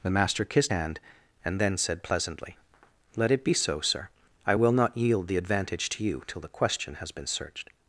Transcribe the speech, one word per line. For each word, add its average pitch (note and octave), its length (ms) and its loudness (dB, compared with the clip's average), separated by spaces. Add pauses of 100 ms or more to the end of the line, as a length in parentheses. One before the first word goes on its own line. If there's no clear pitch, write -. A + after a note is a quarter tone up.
The F#2+ 60 0
master G2 360 2
kissed - 280 2
hand, D#2+ 320 -2 (440)
and F#2+ 160 -2
then G2 160 2
said F2+ 280 -4
pleasantly. - 520 -4 (600)
Let A2+ 160 4
it C3+ 120 2
be F3 100 2
so, D2+ 260 0
sir, - 280 -2 (380)
I G2+ 80 4
will A#2 200 6
not B2 240 2
yield A#2 320 2
the F#2 100 0
advantage F#2 520 -2
to - 140 -6
you E2+ 220 -2
till - 160 -10
the D#2+ 60 -12
question - 480 -2
has - 160 -10
been C#2+ 140 -12
searched. - 440 -10 (180)